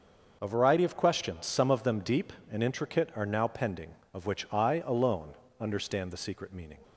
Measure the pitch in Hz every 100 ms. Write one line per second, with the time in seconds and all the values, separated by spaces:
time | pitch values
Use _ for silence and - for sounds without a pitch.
0 | - - - - 104 113 131 165 180 -
1 | 175 160 - 82 - - 131 127 127 110
2 | 92 131 - - - 107 120 - 151 -
3 | 160 - 101 107 117 - 117 85 80 82
4 | _ 95 95 95 - 104 113 160 - 120
5 | 127 92 76 - - _ 110 101 - 101
6 | 92 87 - 95 95 92 80 69 -